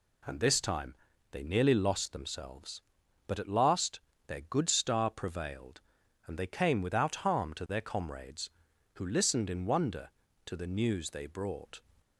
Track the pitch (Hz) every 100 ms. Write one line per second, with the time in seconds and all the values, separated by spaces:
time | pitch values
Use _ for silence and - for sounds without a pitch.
0 | _ _ - 69 127 - - 80 65 -
1 | _ _ _ - 73 101 139 117 98 92
2 | - 69 67 - 67 65 - - _ _
3 | _ _ - 101 98 104 139 175 - -
4 | _ _ - 73 73 135 165 - - 113
5 | 110 - 95 87 76 67 64 - _ _
6 | _ _ - 80 95 - 180 117 90 107
7 | 151 - 196 160 80 78 90 104 - 104
8 | 85 67 65 82 - _ _ _ _ -
9 | 92 135 202 131 101 90 90 156 147 78
10 | 65 _ _ _ - 85 87 95 117 98
11 | 80 73 73 95 98 73 - - _ _
12 | _